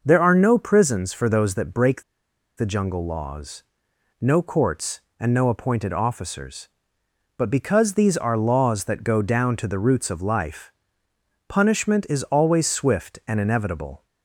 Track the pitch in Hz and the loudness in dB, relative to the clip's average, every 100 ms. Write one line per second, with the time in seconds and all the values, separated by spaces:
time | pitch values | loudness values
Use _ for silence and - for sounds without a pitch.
0 | 127 170 175 180 202 240 - 208 160 104 | 4 4 6 6 4 2 4 4 4 0
1 | 92 - 117 107 107 92 85 120 127 131 | -4 -2 0 2 0 -2 -4 2 2 0
2 | _ _ _ _ _ _ 110 104 95 90 | _ _ _ _ _ _ -2 -2 -2 -4
3 | 85 80 71 73 73 - _ _ _ _ | -6 -6 -6 -10 -14 -18 _ _ _ _
4 | _ _ 120 160 170 165 107 76 - - | _ _ 0 0 0 -2 0 -2 -10 -12
5 | _ _ 117 123 127 113 131 120 104 87 | _ _ -2 2 0 -2 -2 -2 -2 -2
6 | 117 - 90 - 67 - - _ _ _ | -4 -4 -10 -10 -14 -16 -20 _ _ _
7 | _ _ _ - 117 135 - 208 220 190 | _ _ _ -6 -2 -2 0 2 2 2
8 | 208 165 117 113 113 127 127 107 - 104 | 2 2 -2 0 2 2 2 0 -4 -4
9 | 107 110 101 117 123 117 104 98 113 127 | 0 0 0 0 0 -2 -4 -2 0 0
10 | - 87 95 110 78 - - _ _ _ | -2 -6 -2 -2 -4 -10 -20 _ _ _
11 | _ _ _ _ _ 202 208 214 - 208 | _ _ _ _ _ 0 2 2 0 0
12 | - 143 - 143 160 165 156 - 135 101 | 0 -4 0 2 4 2 0 0 0 0
13 | - - - 107 101 117 104 80 71 69 | -2 -16 -4 -2 0 0 -2 -6 -10 -14
14 | _ _ | _ _